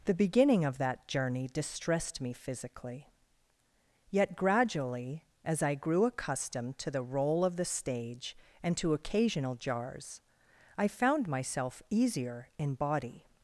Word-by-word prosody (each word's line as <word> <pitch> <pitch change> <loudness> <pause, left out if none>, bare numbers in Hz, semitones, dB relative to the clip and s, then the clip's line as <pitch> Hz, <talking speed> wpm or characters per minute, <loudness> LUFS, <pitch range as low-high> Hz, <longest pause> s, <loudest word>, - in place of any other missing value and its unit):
The 200 - +4
beginning 205 - +6
of 135 0 -2
that 130 -2 -2
journey 130 -2 -1
distressed 165 +3 -2
me 125 -1 -4
physically; 125 +1 -10 1.0
yet, 200 -2 +2
gradually, 160 - +1 0.2
as 160 -2 0
I 145 -2 +2
grew 165 +9 +3
accustomed 135 - -3
to - - -4
the 135 -4 -2
roll 140 +7 +2
of 180 -1 +1
the 180 0 -1
stage 120 -5 -4 0.3
and 170 0 +1
to 160 -4 +2
occasional 165 - +1
jars, 125 0 -6 0.6
I 205 - +4
found 255 +7 +2
myself 130 -2 -3
easier 130 - 0
in 145 -3 -2
body. 145 -3 -2
145 Hz, 135 wpm, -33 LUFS, 130-180 Hz, 1.0 s, beginning